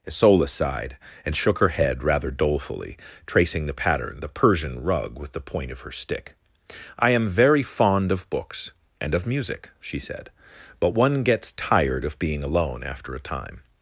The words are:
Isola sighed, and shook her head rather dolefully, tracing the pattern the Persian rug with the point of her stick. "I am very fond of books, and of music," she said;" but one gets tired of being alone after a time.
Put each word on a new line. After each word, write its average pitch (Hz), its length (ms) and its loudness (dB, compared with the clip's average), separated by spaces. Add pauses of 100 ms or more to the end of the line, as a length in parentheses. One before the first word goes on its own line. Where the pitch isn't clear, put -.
Isola 95 400 6
sighed, 65 500 -4 (280)
and 76 100 -2
shook - 240 2
her 95 100 4
head 64 340 0
rather 71 280 0
dolefully, 67 680 -2 (280)
tracing 82 400 2
the 71 80 -6
pattern - 480 -2
the - 80 -10
Persian 76 540 2
rug 67 380 -4
with 71 140 -12
the 71 60 -6
point 65 320 -8
of 65 100 -14
her - 100 -14
stick. - 440 -8 (640)
"I 120 120 2
am 117 180 2
very 131 360 4
fond 98 480 2
of 92 180 -4
books, - 420 -6 (300)
and 76 120 0
of 90 120 0
music," 127 440 -4 (100)
she - 200 -8
said;" - 300 -10 (500)
but 90 100 4
one 131 340 2
gets 113 300 0
tired 67 520 2
of 71 140 -6
being 76 260 -2
alone 71 400 -2
after 65 300 -10
a 65 60 -10
time. - 420 -10 (200)